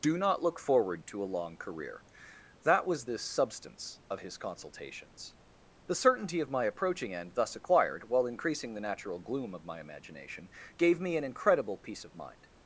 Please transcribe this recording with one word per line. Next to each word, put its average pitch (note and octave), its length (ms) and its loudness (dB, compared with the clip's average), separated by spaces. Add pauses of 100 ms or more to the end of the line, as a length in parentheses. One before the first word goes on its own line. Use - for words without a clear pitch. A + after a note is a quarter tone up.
"Do D#3+ 160 2
not G3 240 2
look E3 160 2
forward F#2+ 500 4
to G2+ 140 -6
a G2 80 -2
long E2+ 280 -2
career:" D2+ 460 -10 (600)
that F3 240 4
was D3+ 180 0
the A#2 160 -4
substance - 800 -4 (100)
of F#2 120 -6
his F2+ 160 -12
consultations. - 1000 -12 (520)
The F3+ 140 -2
certainty G#3+ 380 4
of C#3+ 100 -2
my C3 140 2
approaching A#2+ 500 0
end F2 220 -8
thus A#2 180 2
acquired, A2 540 4
while B2 180 4
increasing A#2+ 500 -4
the G#2 60 -6
natural G2 380 -6
gloom A2 340 -4
of E2 120 -12
my E2 160 -8
imagination, D2 720 -14 (260)
gave E3+ 240 4
me F3+ 160 -2
an D3 80 -2
incredible C3 560 2
peace - 260 -12
of F2 100 -20
mind. C2+ 320 -14 (180)